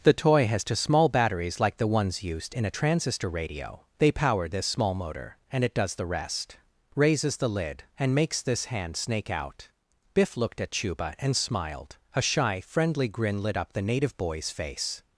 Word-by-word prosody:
The 150 - +10
toy 155 -5 +6
has 105 -4 0
two - - -2
small 155 +7 +5
batteries, 95 -9 +1
like 105 -3 +2
the 115 - +1
ones 105 -3 +1
used 80 +2 -7
in 115 -4 -1
a 95 - -2
transistor 150 - 0
radio. 80 -4 -7
They 150 -1 +6
power 135 - +1
this 95 +1 -3
small 95 - +1
motor, 90 -4 -8
and 130 -2 0
it 125 - +1
does - - 0
the - - -4
rest. - - -4 0.4
Raises 150 -1 +4
the 130 - 0
lid 90 -10 -5
and 135 -1 +1
makes 155 +1 +2
this 120 -4 -1
hand 85 -4 -6
snake 110 +2 -2
out." - - -6 0.5
Biff 195 -8 +3
looked 115 -2 -2
at - - -5
Chuba - - -3
and 135 -1 0
smiled. 80 - -2 0.2
A - - +3
shy, 95 - +2
friendly 160 - 0
grin 100 -1 -2
lit 105 -1 -1
up 85 0 -4
the 105 - -2
native 120 +5 0
boy's 80 -4 -4
face. - - -4
110 Hz, 195 wpm, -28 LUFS, 95-140 Hz, 0.5 s, The